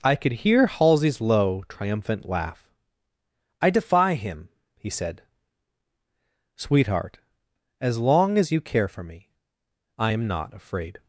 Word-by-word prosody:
I 135 Hz, +1 st, +4 dB
could 140 Hz, -1 st, -2 dB
hear 220 Hz, -, +4 dB
Halsey's 155 Hz, -, +3 dB
low 100 Hz, -4 st, +1 dB
triumphant 105 Hz, 0 st, -5 dB
laugh. 85 Hz, -3 st, -6 dB, 0.9 s
"I 170 Hz, -, +5 dB
defy 185 Hz, -3 st, +3 dB
him," 95 Hz, -, -10 dB, 0.3 s
he -, -, -10 dB
said. -, -, -7 dB, 1.3 s
"Sweetheart, 135 Hz, -9 st, 0 dB, 0.6 s
as 125 Hz, -2 st, -2 dB
long 165 Hz, -, +3 dB
as 190 Hz, -7 st, +2 dB
you 160 Hz, 0 st, +1 dB
care 115 Hz, -8 st, -1 dB
for 90 Hz, -, -14 dB
me, 85 Hz, 0 st, -19 dB, 0.7 s
I 110 Hz, 0 st, 0 dB
am 110 Hz, +1 st, -2 dB
not 85 Hz, -7 st, -6 dB
afraid." -, -, -9 dB
115 Hz, 130 wpm, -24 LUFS, 100-160 Hz, 1.3 s, I